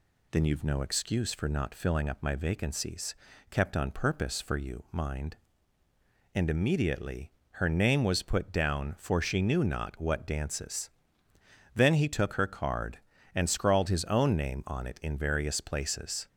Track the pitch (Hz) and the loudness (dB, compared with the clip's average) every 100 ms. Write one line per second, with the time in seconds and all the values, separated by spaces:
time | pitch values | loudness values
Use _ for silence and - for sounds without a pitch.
0 | _ _ _ 85 78 73 76 71 67 - | _ _ _ 2 4 2 0 -2 0 -4
1 | - 113 117 - 76 73 65 - 92 78 | -2 -2 -2 -2 -2 0 -4 -2 0 2
2 | 71 67 71 69 82 - 76 - 80 82 | 0 -2 -4 -2 -2 -2 -4 -4 -8 -6
3 | - - - - _ - 95 - 69 - | -10 -10 -20 -20 _ -2 0 0 -2 0
4 | 131 - 65 - - 71 65 62 - 82 | -2 0 -4 -6 -4 -4 -4 -10 -6 -4
5 | 73 67 78 - _ _ _ _ _ _ | -4 -4 -8 -10 _ _ _ _ _ _
6 | _ _ _ 98 82 78 107 175 90 67 | _ _ _ 0 2 2 2 2 2 0
7 | 64 64 73 _ _ - 85 82 107 143 | -6 -10 -12 _ _ -2 2 4 4 4
8 | 107 90 - 101 - - 76 71 69 - | 2 0 0 -2 0 0 0 0 -4 -8
9 | - 87 - 95 98 165 120 64 55 - | 0 0 2 2 2 2 2 0 -6 -4
10 | 80 76 - 76 73 - - - - _ | -2 -2 -2 -4 -2 -6 -8 -10 -10 _
11 | _ _ _ _ _ - - - 135 160 | _ _ _ _ _ -20 -8 4 6 6
12 | 147 - 101 - 98 - 69 60 57 - | 2 0 0 0 -2 -2 -2 -2 -4 -10
13 | _ _ - 92 85 - 104 98 95 87 | _ _ -6 0 0 2 4 4 4 0
14 | - 110 143 87 69 65 - 69 64 64 | 2 2 4 2 0 -4 -6 -6 -6 -6
15 | 80 71 73 76 73 - - 73 69 - | -6 -2 0 0 0 -4 -4 -4 -4 -6
16 | - - - | -6 -10 -10